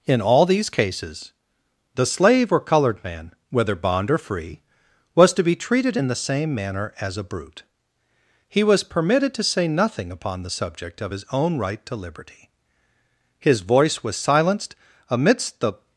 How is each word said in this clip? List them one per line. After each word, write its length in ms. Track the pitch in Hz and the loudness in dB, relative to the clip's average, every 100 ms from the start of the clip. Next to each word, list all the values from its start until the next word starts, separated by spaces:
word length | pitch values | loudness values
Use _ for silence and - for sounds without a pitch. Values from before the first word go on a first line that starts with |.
In 140 | - 123 | 0 0
all 260 | 101 127 | 4 4
these 240 | 175 190 214 | 4 2 0
cases, 640 | - 101 - 80 76 - _ _ _ _ _ _ - | -2 -2 -2 -12 -14 -18 _ _ _ _ _ _ -4
the 100 | 131 | -4
slave 460 | - 190 254 233 | 2 4 4 2
or 80 | 165 | 0
colored 440 | - 156 135 104 | 2 2 2 -2
man, 300 | 90 82 82 _ _ | -10 -10 -14 _ _
whether 260 | 123 107 92 | -2 0 -2
bond 340 | 95 90 104 | -2 -2 0
or 80 | 151 | -4
free, 440 | - 92 80 - _ _ _ _ _ | -4 -8 -8 -16 _ _ _ _ _
was 200 | - 180 | 6 6
to 100 | 190 | 6
be 120 | 170 170 | 0 -2
treated 400 | - 247 254 170 | 0 0 0 -2
in 120 | 131 | -2
the 80 | 120 | -4
same 380 | - 139 160 | -4 -2 -2
manner 400 | 127 98 95 104 - | -4 -4 -6 -8 -6
as 180 | 98 95 | -8 -6
a 60 | |
brute. 400 | 98 92 71 - _ _ _ _ _ _ _ _ _ | -8 -10 -10 -20 _ _ _ _ _ _ _ _ _
He 160 | 202 | 0
was 200 | 214 202 | 4 4
permitted 500 | - - 165 262 277 | 2 -2 2 2 0
to 100 | - | -2
say 240 | - - 170 | -4 -2 0
nothing 420 | 156 220 - 87 | 0 0 -2 -10
upon 320 | 87 104 92 | -8 -8 -8
the 80 | 90 | -8
subject 520 | - 90 87 87 - | -6 -8 -8 -14 -10
of 100 | 101 | -10
his 140 | 98 - | -10 -6
own 260 | 135 165 156 | -2 -2 -2
right 260 | 95 110 - | -4 -6 -10
to 100 | 113 | -10
liberty. 540 | 87 78 - - _ _ _ _ _ _ _ _ _ _ | -10 -14 -20 -20 _ _ _ _ _ _ _ _ _ _
His 220 | 156 117 | 2 2
voice 420 | 92 123 156 - | 4 4 4 0
was 120 | 113 - | -8 -4
silenced 600 | - 147 165 208 - - _ _ _ | 2 2 2 -2 -8 -16 _ _ _
amidst 500 | 120 156 254 - _ | 0 2 2 -2 _
the 140 | 113 - _ | -4 -4 _